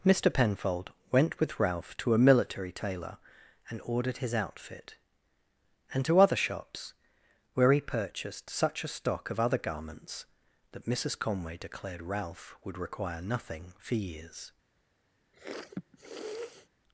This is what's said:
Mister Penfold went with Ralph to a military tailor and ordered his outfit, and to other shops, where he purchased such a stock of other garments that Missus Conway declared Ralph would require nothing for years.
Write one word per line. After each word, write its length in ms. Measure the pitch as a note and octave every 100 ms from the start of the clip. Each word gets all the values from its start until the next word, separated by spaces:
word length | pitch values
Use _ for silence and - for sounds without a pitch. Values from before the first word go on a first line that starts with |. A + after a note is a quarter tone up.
Mister 280 | F#3 F#3 F#3
Penfold 600 | - A2+ G2 G2 F2+ - - _
went 280 | B2+ D#3+ -
with 200 | C#3+ -
Ralph 360 | F#2+ F2 - -
to 180 | -
a 80 | A2
military 480 | B2+ C3 G2+ - F#2
tailor 480 | - G#2 F#2 E2+ F#2 - - - _ -
and 140 | A2+
ordered 340 | - A#2+ B2 -
his 160 | A#2+
outfit, 640 | A2+ F2+ - - - - - _ _ _ _ _ _ _ _ _
and 140 | C3 C3
to 140 | E3+
other 180 | G3 -
shops, 560 | - F#2 - - - _ _ _ _ _ _
where 160 | - B2+
he 120 | C#3+
purchased 680 | C#3+ A#2+ G2 - G#2 - -
such 340 | - D#3 -
a 120 | D3+
stock 360 | - - F2+ -
of 80 | A2
other 200 | A#2+ B2
garments 680 | - D#2 D#2 D#2+ - - - _ _ _ _
that 160 | - A#2
Missus 280 | A#2+ - -
Conway 420 | - G2 E2 E2+
declared 420 | - - G2 F2
Ralph 560 | E2+ G2+ F2 E2 - -
would 140 | G2+ F2
require 420 | F2 - F#2+ E2
nothing 540 | F#2 A#2+ - D#2+ F2 -
for 180 | - A#2
years. 560 | F#2+ D#2 D#2+ - - _ _ _ _ _ _ _ _ _ - - - - - _ - - - A4 A#4+ - _ _ _